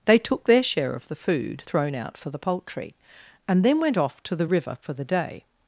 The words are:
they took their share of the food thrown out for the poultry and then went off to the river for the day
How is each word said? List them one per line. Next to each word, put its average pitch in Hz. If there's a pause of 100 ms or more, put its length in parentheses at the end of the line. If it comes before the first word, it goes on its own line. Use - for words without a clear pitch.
they 220
took -
their 247
share 135
of 123
the 151
food 135
thrown 147
out 117
for -
the 143
poultry - (520)
and 185
then 294
went 294
off 143
to 175
the 160
river 139
for -
the 135
day 151 (220)